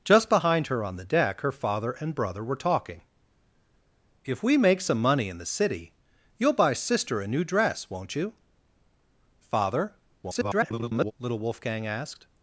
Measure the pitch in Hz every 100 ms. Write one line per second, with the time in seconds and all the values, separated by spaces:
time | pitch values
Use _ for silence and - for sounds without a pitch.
0 | - 214 - 208 170 165 151 123 101 92
1 | 92 160 117 95 143 139 107 104 117 123
2 | 156 147 101 92 113 135 175 160 - 80
3 | _ _ _ _ _ _ _ _ _ _
4 | _ _ - 123 233 294 196 185 - 120
5 | 123 143 101 85 85 - 202 85 82 _
6 | _ _ _ _ 269 277 160 120 - 240
7 | - 110 98 135 175 190 220 - - 92
8 | 95 139 202 - _ _ _ _ _ _
9 | _ _ _ _ _ 113 98 120 214 _
10 | _ _ 92 147 101 98 - 113 117 117
11 | 107 - 123 113 113 113 120 110 110 110
12 | 151 - - _